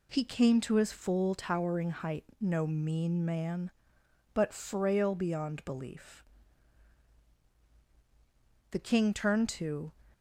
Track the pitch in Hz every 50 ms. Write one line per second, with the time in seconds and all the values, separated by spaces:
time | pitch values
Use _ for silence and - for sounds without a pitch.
0 | _ _ - 277 240 - - - 240 233 233 233 - - 220 214 214 - - -
1 | - 202 180 185 185 185 190 - - - 175 175 175 175 175 170 170 170 160 -
2 | - 165 156 - - - - _ 220 185 170 160 160 156 156 156 156 156 160 160
3 | 165 170 170 175 170 170 165 165 160 165 175 175 180 180 _ _ _ _ _ _
4 | _ _ _ _ _ _ _ 220 208 208 - - - - - 196 196 196 196 202
5 | 202 196 196 175 185 170 165 156 156 151 151 147 - - 139 131 135 120 - -
6 | - - - - - - - - - _ _ _ _ _ _ - - - _ _
7 | _ _ _ _ _ _ _ _ _ _ _ _ _ _ _ - _ _ _ _
8 | _ _ _ _ _ _ _ _ _ _ _ _ _ _ - 180 - - 233 226
9 | 220 214 202 - - 208 208 220 226 - - - 170 156 151 147 156 151 - -
10 | - - - _